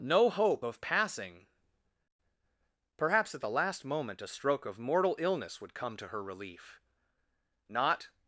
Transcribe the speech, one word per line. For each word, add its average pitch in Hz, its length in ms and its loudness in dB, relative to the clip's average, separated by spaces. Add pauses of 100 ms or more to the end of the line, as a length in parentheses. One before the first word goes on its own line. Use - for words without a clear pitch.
No 185 300 6
hope 180 340 2
of 117 160 -6
'passing.' 104 680 -2 (1500)
Perhaps 208 400 2
at 135 60 -8
the 110 80 -4
last 160 340 0
moment 131 380 -4
a 101 60 -8
stroke - 380 -2
of 101 140 -8
mortal 165 400 2
illness 160 420 -2
would 98 120 -14
come 117 240 -8
to 101 120 -12
her 104 140 -6
relief. 95 560 -12 (880)
Not 127 420 0 (180)